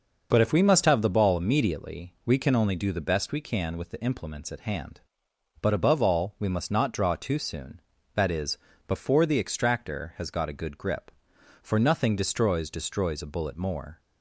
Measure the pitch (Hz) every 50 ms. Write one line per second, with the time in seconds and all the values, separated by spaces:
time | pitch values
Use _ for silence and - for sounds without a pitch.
0 | _ _ _ _ _ _ - 117 113 - - 165 196 202 190 165 - 160 147 117
1 | 104 104 90 110 107 98 90 85 85 101 135 151 127 95 76 - 76 80 80 82
2 | 85 87 _ _ _ 120 127 139 - 151 131 117 110 101 95 82 98 98 85 85
3 | 76 - 92 101 - - - 151 151 - - 101 85 80 82 85 85 _ - -
4 | 113 123 127 - - 78 76 73 76 - 78 73 - 110 104 87 67 69 73 -
5 | _ _ _ _ _ _ _ _ _ _ _ - - 107 104 95 90 120 156 147
6 | 120 98 87 82 90 104 _ _ 104 95 90 87 - - 101 107 135 135 - -
7 | 98 90 85 - - - 139 151 - - - 73 65 69 - - _ _ _ _
8 | _ _ _ 107 98 90 85 78 73 69 - _ _ _ _ _ _ - 95 -
9 | - - 131 151 165 151 151 123 - - - - 123 120 120 - _ - 73 69
10 | 73 82 - - 85 78 - 85 80 76 73 - 82 76 71 - - 98 82 -
11 | _ - _ _ _ _ _ _ - - - _ _ - 110 107 117 143 165 -
12 | - 113 104 92 - - - - 117 104 90 82 80 73 - 82 - - - 104
13 | 95 85 78 76 78 76 73 87 80 73 64 78 92 95 87 71 65 71 78 _
14 | _ _ _ _